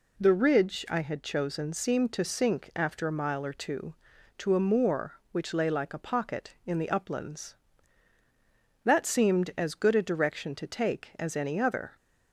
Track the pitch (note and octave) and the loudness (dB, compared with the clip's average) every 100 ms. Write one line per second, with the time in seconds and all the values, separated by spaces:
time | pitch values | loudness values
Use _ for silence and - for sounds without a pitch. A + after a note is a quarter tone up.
0 | _ _ F#3+ F#3 C#4 C4 F#3 - - E3 | _ _ 4 6 6 6 4 -2 -4 -4
1 | D3 D3 - D3+ C#3+ D3+ D3+ - - B3 | -4 -8 -4 -2 -2 -4 -6 -4 0 2
2 | B3 - F3 - B3 D#3+ - - D#3 - | 2 0 -4 0 0 0 -4 -2 -2 -2
3 | D#3+ D#3 D3 C#3 C#3 C#3 - C#3+ D#3+ - | -4 -2 -2 -2 -6 -8 -8 -6 -8 -14
4 | _ - - - G3+ F#3 F#3+ A3+ A#3+ C#3 | _ -20 -20 -6 0 2 4 4 2 0
5 | - - _ F3 - E3 D#3+ D3 C#3+ C#3+ | -4 -14 _ -6 -2 0 0 0 -4 -10
6 | - B3 A3 - - - - E3+ D#3+ G3 | -4 -4 -2 -8 -10 -16 -4 -4 0 -2
7 | - C#3 - D3+ - _ _ _ _ _ | -4 -8 -8 -12 -16 _ _ _ _ _
8 | _ _ _ _ _ _ _ _ A3+ D#4+ | _ _ _ _ _ _ _ _ 4 4
9 | - - G#3 F#3 F3+ - E3 - G#3+ A3 | 4 4 4 4 2 -2 -4 2 4 4
10 | G3 E3 D3+ - D#3+ C#3 D3+ - A3 - | 0 0 0 -2 -10 -8 -10 -2 -2 -2
11 | - - E3 D3+ C#3+ D#3+ B3+ - - _ | -10 -8 -6 -4 -4 0 -2 -2 -10 _
12 | _ _ _ | _ _ _